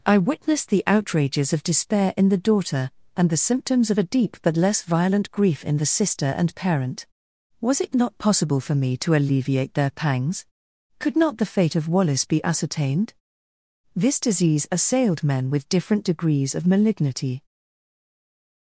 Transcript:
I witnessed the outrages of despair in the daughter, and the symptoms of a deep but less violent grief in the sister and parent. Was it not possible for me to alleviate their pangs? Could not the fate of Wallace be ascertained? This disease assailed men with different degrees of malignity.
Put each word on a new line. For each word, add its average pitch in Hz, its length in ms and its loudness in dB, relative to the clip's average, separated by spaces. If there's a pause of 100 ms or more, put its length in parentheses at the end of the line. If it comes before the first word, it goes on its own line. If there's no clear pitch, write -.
I 208 140 4
witnessed 294 520 0
the 190 180 2
outrages 151 640 0
of 156 80 -2
despair 190 560 0
in 196 120 4
the 196 80 2
daughter, 175 520 0 (260)
and 180 140 2
the 160 80 0
symptoms 247 540 0
of 202 80 2
a 185 100 -2
deep 247 320 0
but 160 160 2
less 185 280 0
violent 185 460 0
grief 196 360 0
in 147 100 0
the 147 100 0
sister - 420 -2 (100)
and 175 180 -2
parent. 143 540 -4 (540)
Was 262 200 -2
it 349 140 -6
not 240 240 0
possible 156 400 0
for 143 160 -2
me 131 220 0
to 165 180 0
alleviate 135 580 0
their 139 160 0
pangs? 139 560 -4 (540)
Could - 160 -4
not 320 240 0
the 220 80 0
fate 170 280 0
of 160 140 -2
Wallace 160 360 0
be 156 180 0
ascertained? 156 720 -2 (800)
This 220 240 0
disease 175 520 0
assailed 196 520 0
men 131 260 0
with 143 180 -2
different 202 360 0
degrees 151 500 0
of 160 140 -2
malignity. 160 720 0 (1300)